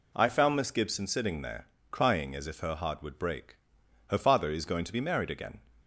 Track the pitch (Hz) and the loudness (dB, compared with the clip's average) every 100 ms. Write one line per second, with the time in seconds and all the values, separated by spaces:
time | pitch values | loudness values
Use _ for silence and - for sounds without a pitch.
0 | _ - 120 - 147 143 120 - 107 - | _ 2 2 6 4 4 0 0 0 -2
1 | 98 131 110 78 64 57 - _ _ - | -4 -2 -2 -4 -6 -10 -14 _ _ 2
2 | 127 92 69 69 71 78 82 80 82 73 | 2 2 -2 -6 -8 -6 -6 -2 -4 -4
3 | 76 67 85 71 - - _ _ _ _ | -10 -4 -4 -4 -10 -20 _ _ _ _
4 | _ 101 135 127 76 78 78 87 85 117 | _ 2 4 4 2 -2 -2 -2 -2 -4
5 | 151 160 80 76 107 - - - | -2 -2 -4 -6 -10 -12 -20 -20